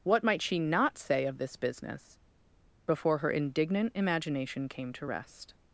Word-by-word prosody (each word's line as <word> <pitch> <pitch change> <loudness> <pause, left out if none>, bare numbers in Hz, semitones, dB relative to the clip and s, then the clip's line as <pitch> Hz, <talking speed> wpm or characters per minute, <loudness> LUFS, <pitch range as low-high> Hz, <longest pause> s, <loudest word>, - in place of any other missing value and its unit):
What 225 +6 +5
might 215 -7 +4
she 185 - +1
not 170 - +3
say 135 -1 +1
of 135 -1 -3
this 130 0 -6
business, - - -6 0.7
before 160 -1 +3
her - - +1
indignant 155 - +1
imagination 150 -8 -1
came 130 -2 -8
to 145 - -9
rest? 130 -4 -8
155 Hz, 155 wpm, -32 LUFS, 135-190 Hz, 0.7 s, What